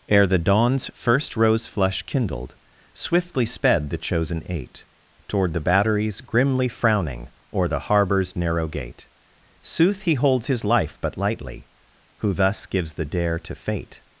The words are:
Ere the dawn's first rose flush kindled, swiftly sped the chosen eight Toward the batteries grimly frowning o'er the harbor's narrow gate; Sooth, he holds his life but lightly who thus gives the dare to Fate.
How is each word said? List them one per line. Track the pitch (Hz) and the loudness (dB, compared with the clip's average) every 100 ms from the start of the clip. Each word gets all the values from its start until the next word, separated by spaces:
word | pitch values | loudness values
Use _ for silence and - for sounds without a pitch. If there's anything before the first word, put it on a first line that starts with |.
| - | 2
Ere | 101 98 | 4 4
the | 92 | 4
dawn's | 82 101 120 131 - | 4 4 4 0 -4
first | - - 131 - 110 | -4 0 0 0 2
rose | 113 113 - | 2 2 0
flush | - 95 - | 0 0 0
kindled, | - 135 120 60 64 - _ _ _ | -4 -2 -2 -4 -8 -14 _ _ _
swiftly | - - 170 175 135 | -10 0 0 0 -2
sped | 117 - 131 92 73 | -2 0 2 2 0
the | 80 | -6
chosen | - 85 82 82 - | -2 -2 0 -4 -4
eight | 85 62 - - _ _ _ - | -6 -6 -14 -20 _ _ _ -4
Toward | 101 92 | 0 0
the | 82 | 0
batteries | 76 95 107 107 107 104 | 2 2 2 0 -2 -6
grimly | - 117 139 131 127 | -2 0 2 0 -2
frowning | - 117 107 80 60 58 - _ | 0 2 2 0 -6 -12 -18 _
o'er | 101 87 | -2 0
the | 71 | -2
harbor's | - 104 95 98 92 | 2 2 4 2 0
narrow | 90 85 82 80 | -2 0 0 -2
gate; | 76 60 - - _ _ _ _ _ | -4 -8 -12 -20 _ _ _ _ _
Sooth, | - - 175 202 | -8 2 2 2
he | - | -2
holds | 139 139 131 117 | 2 2 2 0
his | 123 | -2
life | 104 113 78 - | 2 0 0 -4
but | 78 - | -6 -2
lightly | 101 113 65 57 - _ _ _ _ _ | -4 -4 -10 -12 -16 _ _ _ _ _
who | 104 | -2
thus | 92 95 98 | 2 0 0
gives | - 95 82 | -2 -2 -4
the | - | -6
dare | 78 87 85 82 | -4 -2 -2 -2
to | - | -6
Fate. | - - 104 - - _ _ | -8 -6 -6 -8 -18 _ _